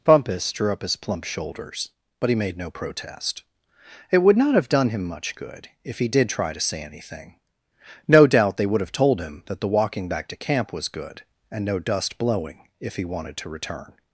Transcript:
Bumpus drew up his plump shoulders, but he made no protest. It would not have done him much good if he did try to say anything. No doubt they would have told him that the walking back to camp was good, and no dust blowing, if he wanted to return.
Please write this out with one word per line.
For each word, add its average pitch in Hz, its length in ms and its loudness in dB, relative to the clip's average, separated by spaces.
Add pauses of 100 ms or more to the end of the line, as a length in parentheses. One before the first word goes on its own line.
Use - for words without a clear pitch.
Bumpus 127 480 4
drew 104 200 -2
up 98 100 -6
his 92 140 -4
plump 87 280 -6
shoulders, - 640 -10 (300)
but 120 100 0
he 120 60 2
made 98 220 -4
no 87 140 -8
protest. - 720 -10 (640)
It 185 100 4
would 202 180 6
not 277 180 4
have 165 140 2
done 135 200 4
him 107 140 -2
much 85 320 -8
good - 340 -14 (140)
if - 160 -10
he 120 80 0
did 123 200 2
try 85 260 -4
to 78 80 -12
say 80 220 -4
anything. 78 560 -16 (680)
No 151 180 12
doubt 113 300 4
they 101 120 0
would 104 120 2
have 92 140 -6
told 135 260 2
him 76 280 -12
that 92 120 -8
the 104 80 -4
walking 104 400 0
back 82 200 -6
to - 80 -14
camp - 360 -2
was 80 160 -8
good, - 360 -12 (280)
and 104 140 -6
no 98 140 -2
dust 98 380 -4
blowing, 98 500 -4 (120)
if - 160 -10
he 98 80 -4
wanted 82 340 -8
to - 120 -12
return. 78 440 -12 (200)